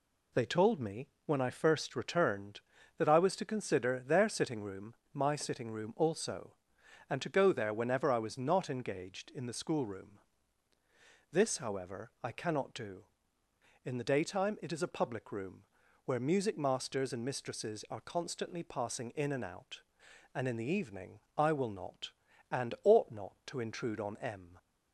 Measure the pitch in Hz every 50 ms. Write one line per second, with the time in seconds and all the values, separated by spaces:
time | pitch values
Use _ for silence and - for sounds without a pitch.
0 | _ _ _ _ _ _ _ 135 117 - - 175 185 226 233 151 120 101 98 113
1 | 139 _ _ _ _ - 151 135 127 123 - - - 160 156 143 - - - -
2 | - - - 175 170 127 101 98 101 101 98 - _ _ _ - - - _ _
3 | 165 151 151 165 185 190 - - - - 220 214 - - 160 139 120 123 131 127
4 | 127 127 156 180 214 214 - - 147 - 120 107 101 101 98 98 101 113 - _
5 | _ _ _ 143 139 143 147 143 - - 135 - 120 113 110 110 107 107 - -
6 | 156 160 160 - - - 101 90 - - _ _ _ _ _ _ _ - - -
7 | - _ 156 135 - - - 196 196 196 160 127 110 107 107 110 117 123 127 131
8 | - 151 123 117 110 107 - 131 127 139 175 190 170 - 135 127 120 - 98 95
9 | 90 98 - - - - - 147 127 120 113 - - - 160 151 127 104 95 95
10 | 98 98 104 101 _ _ _ _ _ _ _ _ _ _ _ _ _ _ _ _
11 | - - - _ _ _ - 170 220 - - - 139 113 98 95 90 90 98 95
12 | 110 - _ _ - 120 - - - 175 160 143 - - - - 117 101 95 92
13 | 87 _ _ _ _ _ _ _ _ _ _ _ _ - _ _ _ 131 127 123
14 | 113 - 139 147 160 - - 196 190 208 214 202 - 147 170 143 175 165 - -
15 | 185 120 117 107 _ - 117 101 95 92 92 95 - _ _ _ _ _ _ _
16 | _ - 131 117 123 143 180 202 185 220 - - 147 135 131 127 - - - 135
17 | 135 127 135 117 117 135 131 - - - 117 - - 113 107 104 - - 127 113
18 | _ - - 175 170 170 - - 196 - 180 170 165 _ - 143 120 110 - -
19 | 120 120 - 151 143 143 143 127 107 90 90 98 - _ - - _ _ _ _
20 | - - - - - _ _ 147 127 127 120 113 113 123 185 208 175 113 101 92
21 | 92 95 98 107 _ _ _ - 147 156 160 139 131 113 101 92 90 - - _
22 | - - _ _ _ _ - - _ _ 160 131 123 117 - - _ 196 214 226
23 | - - - 104 98 - _ _ _ - - 131 113 110 107 - - 117 107 101
24 | 104 101 104 - - 123 104 95 90 85 90 90 _ _ _ _ _ _